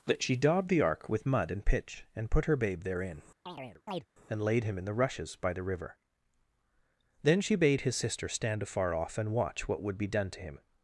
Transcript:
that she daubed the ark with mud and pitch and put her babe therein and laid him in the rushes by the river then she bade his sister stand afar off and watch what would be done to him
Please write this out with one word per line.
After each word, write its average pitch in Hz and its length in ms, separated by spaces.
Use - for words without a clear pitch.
that - 180
she 131 120
daubed 165 340
the 175 120
ark 80 280
with 110 160
mud 107 260
and 98 140
pitch - 400
and 113 160
put 151 140
her 156 100
babe 98 280
therein 92 380
and 107 140
laid 110 220
him 101 140
in 87 60
the 104 80
rushes 117 440
by 90 160
the 90 100
river 92 340
then 165 180
she 214 140
bade 143 280
his 127 140
sister - 320
stand 107 340
afar 92 320
off 80 220
and 107 160
watch 110 340
what 82 140
would 98 160
be 104 100
done 98 240
to - 100
him 76 200